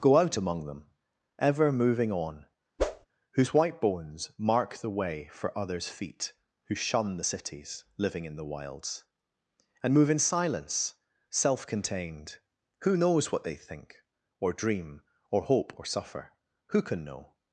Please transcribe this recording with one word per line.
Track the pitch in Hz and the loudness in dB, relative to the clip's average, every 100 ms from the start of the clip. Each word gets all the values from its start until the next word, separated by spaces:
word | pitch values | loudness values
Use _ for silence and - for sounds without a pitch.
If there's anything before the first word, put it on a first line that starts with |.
Go | 139 143 | 8 8
out | 180 107 | 6 0
among | 92 85 | -2 -2
them, | 73 71 - _ _ _ _ - | -6 -12 -18 _ _ _ _ 0
ever | 139 143 151 | 0 4 2
moving | 131 120 120 113 | 4 2 4 0
on, | 92 80 76 - _ _ - - - _ _ _ | 0 -4 -8 -20 _ _ -2 -2 -2 _ _ _
whose | - 127 | 0 4
white | 147 165 170 | 4 2 0
bones | 107 90 78 80 - - | 0 0 -8 -10 -12 -2
mark | 110 117 104 - | 2 2 2 -6
the | 113 | -4
way | 101 92 78 73 | -2 -2 -4 -10
for | - 95 104 | -6 -6 -4
others' | 95 87 - | -4 -4 -6
feet | - 95 - - _ _ _ _ | -8 -10 -8 -12 _ _ _ _
who | 107 | -6
shun | - 120 107 90 | 0 0 0 -2
the | |
cities, | - 95 - 73 73 - _ - | -4 -6 -8 -14 -14 -16 _ -4
living | 98 87 | -2 -2
in | 82 76 | -8 -10
the | |
wilds, | 76 73 69 69 - - _ _ _ _ _ _ _ _ | -8 -8 -8 -10 -10 -10 _ _ _ _ _ _ _ _
and | 123 | 4
move | 143 147 | 6 6
in | 151 | 4
silence, | - 175 175 95 71 - - - _ _ _ | 2 2 0 -2 -4 -4 -4 -8 _ _ _
self | - 143 131 - | 0 2 2 -2
contained. | 107 - 95 85 78 80 - _ _ _ _ | -4 -2 -4 -6 -10 -14 -18 _ _ _ _
Who | 190 185 | 0 4
knows | 175 165 - | 4 4 2
what | - | -4
they | - | -4
think, | 73 - 76 - - _ _ _ _ | -10 -12 -16 -16 -20 _ _ _ _
or | 95 | -4
dream, | - 113 101 80 73 _ _ _ | 0 -2 -2 -4 -14 _ _ _
or | 104 | -2
hope, | 90 127 - - | 2 2 2 -10
or | |
suffer? | - 104 - - - _ _ _ _ | -6 -6 -6 -14 -14 _ _ _ _
Who | 208 | -2
can | - 92 | 0 -6
know? | 73 67 - _ _ | -6 -12 -16 _ _